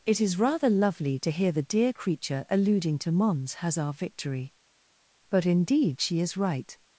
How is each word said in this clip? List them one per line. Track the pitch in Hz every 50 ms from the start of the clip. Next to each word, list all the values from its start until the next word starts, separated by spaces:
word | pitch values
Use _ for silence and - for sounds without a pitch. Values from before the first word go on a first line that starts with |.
| _
It | 220 214 196
is | 220 196 180 180
rather | 220 269 311 330 - 247
lovely | 208 190 202 202 180 - 156 139 135 131
to | - 170
hear | 151 170 196 185
the | 156 156
dear | 143 _ - 214 233 254
creature | 247 - - 196 156 - - - 139 135 - -
alluding | - 196 196 208 208 196 170 165 151 139
to | - 165
Mons | 160 180 214 220 175 139 131 131 -
has | - 170 170 151
"our | 170 151 147
victory!" | 147 - 185 - _ - - 143 135 131 127 131 _ _ _ _ _ _ _ _ _ _ _ _ _ _ _ _
But | 202 190 165
indeed | 180 175 175 175 - 277 302 285 175 127 -
she | - - 175 165
is | 175 175 -
right. | 190 196 185 151 131 - - - _ _ _ _